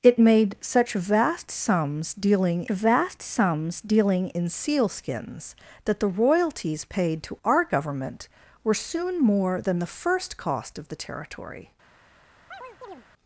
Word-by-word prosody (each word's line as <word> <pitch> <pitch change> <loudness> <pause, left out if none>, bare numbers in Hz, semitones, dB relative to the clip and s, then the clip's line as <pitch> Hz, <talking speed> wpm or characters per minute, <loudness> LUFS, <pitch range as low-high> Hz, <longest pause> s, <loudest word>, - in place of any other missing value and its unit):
It 245 -1 +9
made 220 -3 +6
such 245 -1 +2
vast 215 - +1
sums 155 -1 -1
dealing 190 -4 +1
vast 225 - +1
sums 170 -1 -1
dealing 200 -4 +2
in 175 0 -3
sealskins 260 - -3 0.3
that 210 -4 0
the 210 - +1
royalties 230 - +1
paid 165 -5 -3
to - - -11
our 345 +3 +4
Government 140 - -4 0.3
were 220 -1 +2
soon 345 - -3
more 195 -5 +2
than 185 -1 -1
the 175 - -3
first 365 - -3
cost - - -5
of - - -14
the - - -10
territory. - - -12
205 Hz, 125 wpm, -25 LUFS, 175-245 Hz, 0.3 s, It